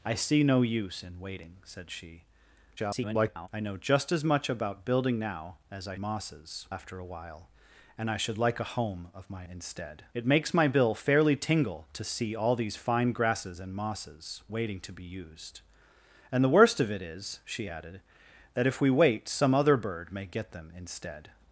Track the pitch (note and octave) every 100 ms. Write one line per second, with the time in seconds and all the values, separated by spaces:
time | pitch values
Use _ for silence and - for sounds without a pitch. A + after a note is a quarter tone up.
0 | A2 A2+ - D3+ C#3+ B2+ A#2+ A2+ F#2+ -
1 | F2+ F2 F#2+ F#2+ E2+ F#2 - - E2+ -
2 | E2 E2 _ _ _ _ _ - G#2 G2+
3 | G#2+ G#2+ A2 E2+ F2+ G#2+ G#2+ F#2+ - C#3
4 | - E3+ D#3 C#3+ - A#2+ G#2 G2+ G#2+ B2+
5 | B2+ A#2 A2 E2+ E2 - _ G2 F#2+ F#2+
6 | G#2 G#2+ - D2+ D#2 - - F#2+ - F#2
7 | F2+ E2+ E2+ D#2 - _ _ - - -
8 | A2+ G#2+ - G#2+ A#2+ A#2+ - - A2 F2+
9 | F2 F#2+ - F#2+ F2 F2+ - - D#2 D2+
10 | - B2 A#2+ D3+ D3+ F3 D3+ C3+ A#2 G#2
11 | - C#3+ D3+ C#3+ - D#3+ A2+ D#2 - -
12 | G#2+ - A2 G#2+ A2+ A#2+ A2 - - A#2
13 | B2 A#2 A2+ A2 F#2+ F2 F#2 F#2+ G#2+ G#2
14 | - D#2 - - - A2 A2+ F#2+ - F#2
15 | F2+ F#2 D#2+ D#2+ - - _ _ _ _
16 | _ - - B2+ C3 E3+ A3+ - A2+ G2+
17 | F2 E2 - - - - G2+ E2 E2 F#2+
18 | _ _ - - - - B2+ C3 C#3 C3
19 | D#3+ A2 - - C3+ C3 D3 C#3 G#2 E2+
20 | E2+ G2 F#2+ - - F2 D#2+ E2+ F2 -
21 | F2+ D2+ D#2+ _ _